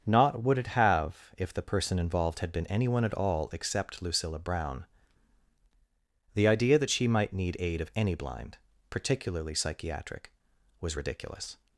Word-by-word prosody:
Not 120 +3 +6
would 135 +3 +4
it 125 -2 -2
have, 105 - +3
if - - -5
the - - -3
person 95 - 0
involved 85 -1 -1
had 90 - -4
been 85 -1 -3
anyone 120 +3 +2
at 110 - -2
all 95 -5 0
except - - -3
Lucilla 85 -2 -1
Brown. 80 -6 -4 1.5
The 105 +1 +5
idea 120 +7 +6
that 135 - 0
she 125 - +3
might 105 -4 +2
need 90 -2 -2
aid 85 -2 -2
of 80 - -7
any 105 -5 +1
blind, 70 -4 -10 0.3
particularly 80 -3 -2
psychiatric, - - -4 0.5
was 80 -3 -5
ridiculous. 75 - -7
90 Hz, 155 wpm, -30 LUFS, 80-110 Hz, 1.5 s, Not